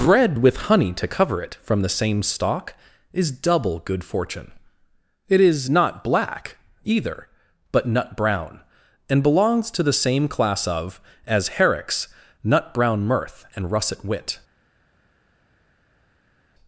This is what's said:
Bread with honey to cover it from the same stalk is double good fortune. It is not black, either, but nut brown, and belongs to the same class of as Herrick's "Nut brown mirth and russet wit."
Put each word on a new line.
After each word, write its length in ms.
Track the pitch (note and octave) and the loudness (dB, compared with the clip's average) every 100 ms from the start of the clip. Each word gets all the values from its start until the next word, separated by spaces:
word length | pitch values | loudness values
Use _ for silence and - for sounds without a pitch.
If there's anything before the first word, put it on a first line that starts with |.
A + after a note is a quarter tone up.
Bread 340 | B2+ A3 A#3 B2 | 4 4 4 4
with 180 | B2+ - | 4 2
honey 380 | - G#3+ G2 | 2 2 2
to 120 | F2 - | -2 -6
cover 360 | - F3+ F2+ | -2 0 -2
it 140 | E2+ - | -8 -16
from 260 | - G#2 | -2 -2
the 80 | F#2 | 0
same 320 | - A2 G#2 | -2 -2 -2
stalk 520 | G2 - F#2+ D3+ - - - _ _ | -4 -2 -2 -2 -8 -20 -20 _ _
is 200 | F3+ E3 | -4 -4
double 480 | B2+ E3+ E3+ G#2+ E2 | -2 0 0 0 -4
good 220 | - F#2 | -4 -6
fortune. 520 | - G2 F2 E2+ - - - _ _ _ _ _ _ | -4 -6 -6 -10 -14 -20 -20 _ _ _ _ _ _
It 140 | F#3+ | 6
is 280 | F#3 D3+ B2+ | 6 4 2
not 360 | E3 D3 - | 2 2 -2
black, 540 | A2+ E3+ A3 - - - _ _ | -2 -2 -2 -10 -14 -20 _ _
either, 440 | - A3 A#2 D#2 - _ _ _ _ | -2 -2 -2 -10 -16 _ _ _ _
but 160 | B2 B2 | -2 0
nut 280 | A#2+ - G2+ | -2 -2 -2
brown, 440 | G#2+ G2 D#2+ - _ _ _ _ - | 0 0 -6 -14 _ _ _ _ 0
and 140 | C3+ | 2
belongs 480 | C#3+ D#3 A3 A#3 G#3+ | 4 4 2 0 -2
to 100 | - | -2
the 100 | D3 | -2
same 360 | C3+ C3+ C3+ D3 | 0 0 0 -2
class 400 | - A2 G2 - | 0 0 0 -4
of 320 | E2+ F2 - - _ - | -4 -6 -12 -20 _ -2
as 320 | G#2+ F2+ - | -2 -2 2
Herrick's 560 | F#3 D#2+ - - - - - _ | 2 2 -4 -8 -8 -16 -20 _
"Nut 280 | G#2 D3+ - | 0 0 0
brown 340 | A#2+ A#2+ G#2+ G#2 | 0 0 0 0
mirth 360 | B2 D#2 - - - | -2 -4 -16 -18 -10
and 160 | F2+ | -4
russet 320 | G#2+ - - | -2 -2 -6
wit." 340 | G2+ G#2 - - _ _ _ _ _ _ _ _ _ _ _ _ _ _ _ _ _ _ _ _ _ _ | -6 -6 -6 -12 _ _ _ _ _ _ _ _ _ _ _ _ _ _ _ _ _ _ _ _ _ _